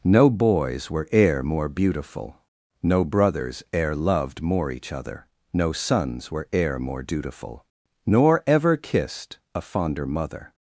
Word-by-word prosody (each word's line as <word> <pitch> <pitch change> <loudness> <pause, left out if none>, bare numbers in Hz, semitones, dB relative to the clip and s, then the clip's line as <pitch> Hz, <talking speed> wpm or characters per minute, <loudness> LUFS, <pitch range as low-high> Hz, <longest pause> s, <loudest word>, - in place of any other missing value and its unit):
No 115 +10 +8
boys 95 - +1
were 80 0 -4
e'er 100 -12 +5
more 75 +1 -2
beautiful, 90 -2 -3 0.4
No 90 +2 +3
brothers 95 - 0
e'er 80 -3 -1
loved 75 -4 -1
more 85 -4 -1
each 60 0 -11
other, - - -10 0.3
No 85 -2 +1
sons 60 -5 -2
were 80 -1 -6
e'er 80 -7 0
more 65 +1 -6
dutiful, 75 +2 -8 0.4
Nor 150 +10 +6
ever 155 +3 +5
kissed - - -4 0.2
a - - -4
fonder 75 -4 -4
mother. 75 +3 -6
80 Hz, 140 wpm, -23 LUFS, 70-95 Hz, 0.4 s, No